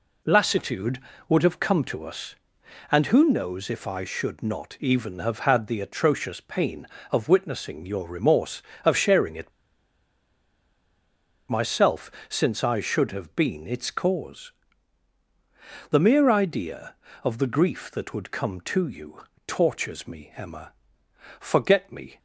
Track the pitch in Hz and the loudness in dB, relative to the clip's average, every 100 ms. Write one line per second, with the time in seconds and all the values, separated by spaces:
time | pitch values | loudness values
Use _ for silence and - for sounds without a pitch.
0 | _ _ - 202 - - - 98 110 131 | _ _ 4 4 4 -2 -2 -2 -2 -4
1 | - - _ 160 170 - - 180 - 85 | -10 -20 _ 4 4 2 0 2 0 -6
2 | 80 - - - _ _ - - - 151 | -8 -10 -14 -16 _ _ -20 -20 2 2
3 | 139 254 330 160 90 92 - 117 107 95 | 6 6 6 4 0 -6 -6 -6 -4 -6
4 | 92 - 127 - 110 87 73 - 135 127 | -6 -4 -4 -2 -4 -4 -8 -6 0 0
5 | 107 90 107 110 143 123 107 110 98 - | 0 -4 -4 0 2 2 2 -4 -4 2
6 | 156 143 - - _ - 135 78 - - | 2 2 -4 -10 _ -4 -4 -4 -16 -20
7 | - 127 113 185 175 123 - 73 90 101 | -2 -2 4 2 2 -8 -8 -12 -6 -6
8 | 85 85 123 143 78 - - - 170 135 | -4 0 4 4 0 -12 -16 0 2 2
9 | - 190 92 80 - _ _ _ _ _ | 4 4 2 -6 -14 _ _ _ _ _
10 | _ _ _ _ _ _ _ _ _ _ | _ _ _ _ _ _ _ _ _ _
11 | _ _ _ _ _ 113 117 - 185 85 | _ _ _ _ _ -2 -2 2 2 2
12 | - - - - 139 110 123 113 92 - | -12 -20 -12 -2 0 0 -2 -2 -2 0
13 | 135 98 85 - 147 76 85 127 - - | 0 -2 -6 -2 -2 -2 -8 -6 -6 -2
14 | 180 180 82 71 - _ _ _ _ _ | -2 -2 -8 -14 -20 _ _ _ _ _
15 | _ _ _ _ _ _ - - - 147 | _ _ _ _ _ _ -20 -20 0 4
16 | 190 285 277 208 190 127 82 69 - _ | 6 6 4 2 0 -2 -6 -10 -16 _
17 | - - 135 117 131 131 175 - - - | -20 -4 -4 0 0 2 2 0 -8 -8
18 | - 110 92 - 117 92 - 185 165 95 | -6 -8 -8 -6 -6 -6 -4 -2 -2 -6
19 | 76 - - _ - - 165 - - 80 | -14 -16 -20 _ -10 0 0 0 -10 -10
20 | - 80 76 - 95 80 78 _ _ _ | -12 -14 -14 -14 -12 -14 -16 _ _ _
21 | _ _ - - - 151 120 190 - 78 | _ _ -20 -18 0 0 4 2 2 -16
22 | 65 - | -16 -18